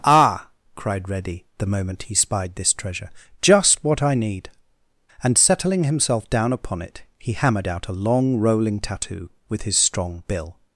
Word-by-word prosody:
"Ah!" - - +5 0.3
cried 100 -3 -6
Reddy 90 -2 -8
the - - -5
moment 95 -2 -5
he 105 - -12
spied 95 -1 +1
this 95 - +3
treasure. 95 -4 -10 0.3
"Just 200 -3 +6
what 150 -1 0
I 145 -1 +1
need!" 105 -6 -5 0.7
And 125 -3 +2
settling 185 +2 +5
himself 130 -7 0
down 120 0 0
upon 125 - -8
it - - -16 0.2
he 120 - -6
hammered 110 -7 -1
out 85 0 -7
a - - -7
long, 120 +6 0
rolling 110 -1 0
tattoo 100 -3 -9 0.2
with 110 -2 -6
his 100 -4 0
strong 90 -3 +1
bill. 85 +2 -8
105 Hz, 165 wpm, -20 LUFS, 95-125 Hz, 0.7 s, Just